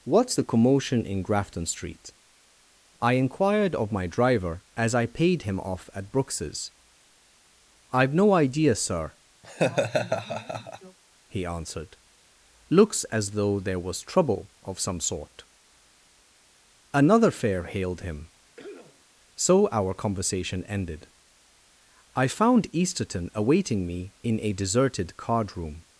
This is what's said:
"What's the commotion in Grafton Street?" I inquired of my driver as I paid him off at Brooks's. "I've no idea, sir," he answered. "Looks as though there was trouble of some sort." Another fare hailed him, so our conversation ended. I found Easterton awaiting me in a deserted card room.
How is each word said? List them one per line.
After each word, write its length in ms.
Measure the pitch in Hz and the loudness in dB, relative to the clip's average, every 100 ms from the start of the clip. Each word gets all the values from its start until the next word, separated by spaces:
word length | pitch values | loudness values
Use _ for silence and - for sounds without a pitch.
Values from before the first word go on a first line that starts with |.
"What's 320 | - 185 254 | 4 2 4
the 120 | - | -2
commotion 600 | 127 113 120 139 - 120 | 2 4 6 4 2 -2
in 180 | - 98 | -2 -6
Grafton 440 | 90 104 98 - 82 | 0 -2 -2 -8 -8
Street?" 460 | - 87 80 - _ _ _ _ _ _ _ _ _ | -8 -10 -14 -20 _ _ _ _ _ _ _ _ _
I 140 | 117 | 2
inquired 600 | 127 131 - 196 214 202 | 2 0 0 2 2 0
of 160 | - 110 | 0 -2
my 160 | 104 90 | -2 -2
driver 560 | 101 123 120 90 82 _ - | 2 2 2 0 -6 _ -2
as 180 | 113 | 0
I 120 | 120 117 | 0 -2
paid 360 | - 170 175 | 0 0 2
him 160 | 104 98 | -2 -4
off 300 | 95 92 - | -4 -8 -8
at 200 | 98 101 | -14 -4
Brooks's. 580 | 135 131 - 78 - - _ _ _ _ _ _ _ _ _ _ _ _ | -4 -4 -6 -8 -8 -14 _ _ _ _ _ _ _ _ _ _ _ _
"I've 240 | 127 135 | 2 2
no 180 | 156 208 | 4 4
idea, 440 | 185 143 139 151 107 | 6 2 2 2 2
sir," 400 | - 87 78 _ _ _ - - 135 117 110 131 117 - - - - - - - 185 _ _ _ _ | -2 -4 -4 _ _ _ -20 -2 0 0 0 -2 -2 -4 -4 -10 -8 -12 -12 -18 -20 _ _ _ _
he 200 | 101 87 | -8 -6
answered. 500 | 85 82 87 76 - _ _ _ _ _ _ _ | -6 -8 -12 -14 -18 _ _ _ _ _ _ _
"Looks 360 | 165 214 - - | 6 6 2 -4
as 260 | 110 101 | -4 -2
though 300 | 104 101 101 | -2 0 0
there 180 | 95 92 | -2 -4
was 220 | 90 90 | -6 -8
trouble 480 | - 185 151 98 98 _ | -2 0 2 -2 -4 _
of 180 | - 92 | -14 -8
some 200 | - 87 | -6 -4
sort." 460 | - 82 73 - - _ _ _ _ _ _ _ _ _ _ _ _ _ _ | -6 -6 -10 -18 -20 _ _ _ _ _ _ _ _ _ _ _ _ _ _
Another 380 | 143 147 226 214 | 4 6 6 4
fare 320 | - 113 92 | 2 -2 -2
hailed 380 | 87 101 90 87 | -4 -4 -4 -4
him, 280 | 92 76 80 _ _ - 403 370 - _ _ _ _ | -8 -10 -12 _ _ -20 -18 -18 -20 _ _ _ _
so 320 | - - 190 202 | -4 4 4 4
our 200 | 113 95 | 0 -2
conversation 720 | 95 107 95 95 95 87 95 | -2 -4 -2 -4 -4 -4 -6
ended. 440 | - 104 85 76 - _ _ _ _ _ _ _ _ _ _ | -6 -6 -6 -10 -16 _ _ _ _ _ _ _ _ _ _
I 140 | - 131 | 0 0
found 400 | - 226 247 - | 2 4 4 2
Easterton 580 | 156 180 - 113 92 87 | -2 -2 -2 -6 -6 -6
awaiting 500 | 110 107 185 190 104 | -2 2 2 2 -2
me 300 | 87 87 92 _ | -2 -6 -10 _
in 160 | 120 110 | -4 -2
a 140 | 107 | -2
deserted 640 | 98 95 113 131 - 85 - | -2 0 2 0 -2 -8 -8
card 400 | - 117 104 - | -4 -2 -2 -8
room. 260 | 82 76 - | -10 -12 -18